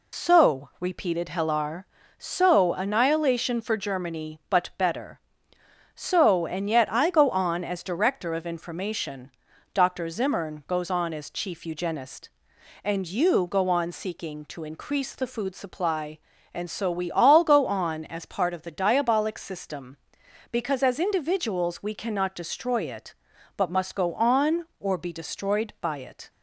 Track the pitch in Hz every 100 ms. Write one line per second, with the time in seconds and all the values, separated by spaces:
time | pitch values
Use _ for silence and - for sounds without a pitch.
0 | _ - - 349 202 135 135 _ 185 180
1 | 180 165 165 165 160 151 151 170 - _
2 | _ _ - - 370 247 180 - 196 214
3 | 269 311 302 247 - 240 226 214 208 190
4 | 175 160 156 156 _ 185 - - 185 139
5 | 92 127 _ _ _ _ _ _ _ -
6 | - 359 262 185 165 190 202 226 220 220
7 | 320 330 285 254 180 175 160 175 - 175
8 | 226 262 170 165 165 170 - 165 202 214
9 | - 135 127 _ _ _ _ - 247 240
10 | 165 165 269 214 156 151 - 180 180 180
11 | 170 156 - - 202 165 170 156 175 156
12 | 127 - - _ _ _ - - 202 202
13 | 170 196 349 240 180 196 185 175 170 170
14 | 190 170 160 151 147 - 156 160 - 285
15 | 269 - 254 - 190 - 185 - 175 156
16 | 151 156 _ _ _ - 175 - 190 175
17 | 180 - 254 311 311 294 269 196 175 156
18 | 156 165 - - 175 170 170 151 190 262
19 | 254 220 214 214 - 185 - 143 127 139
20 | _ _ _ - - 240 233 262 262 247
21 | 381 381 277 359 233 180 175 - 208 214
22 | 226 208 190 - 165 - 247 240 151 113
23 | - _ _ _ - - 175 185 185 -
24 | 175 - 233 262 302 339 330 _ 196 180
25 | 175 165 156 - 196 208 220 - 165 147
26 | 123 - - _